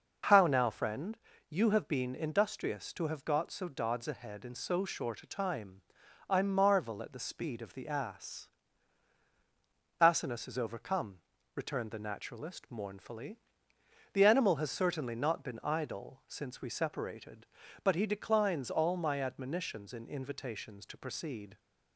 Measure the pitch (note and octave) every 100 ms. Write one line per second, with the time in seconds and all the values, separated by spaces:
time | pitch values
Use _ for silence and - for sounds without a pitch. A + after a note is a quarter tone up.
0 | _ _ - G3+ E3+ C3 A#2+ - A2+ A2
1 | F3+ A3+ _ - _ D#3 A3 G#3 D#3 C3+
2 | B2+ B2+ D#3 D#3 G#3 - C#3+ G#2 - -
3 | D3 D3+ - D3 F3 - F3+ C#3 A#2 A#2+
4 | D3+ C3 A#2+ G#2 A#2+ B2 - F3+ G3 -
5 | A#2+ A2 - - F#3+ C#3 G2 F#2+ _ _
6 | - - - F#3+ G3+ G3 G3 G3 A#2 G#2
7 | A2+ A#2+ - - D#3 A#2 A2+ - C3+ D3
8 | A2+ F#2 - - - _ _ _ _ _
9 | _ _ _ _ _ _ _ _ _ _
10 | E3+ E3 D3+ A#2+ - A2 A2+ A2+ - F#3+
11 | A2 F#2+ _ _ _ - - C3+ A2 G#2+
12 | G#2+ G2+ - A2+ D3+ - - A#2 G2+ F#2+
13 | - A2+ C#3 A3+ _ _ _ _ _ _
14 | - G3 G3+ B3 A3+ C#3+ D3+ - F3+ E3+
15 | B2 A#2 D3 D#3+ C3+ A#2 - D#3 C#3+ G2+
16 | B2 C3 _ - C3+ - A#2+ - D#3 -
17 | G#2 A2 - A#2 - - - - G3+ E3
18 | G#3 G#3 - A3 G#3 E3 A#2+ - D#3+ F3+
19 | E3 C#3+ C3+ - C3 E3+ - G#2+ G2+ A#2
20 | A2+ C#3 C3 C#3 B2+ A2 - G2+ - -
21 | C3 - D#3+ A#2 G2+ F#2+ _ _ _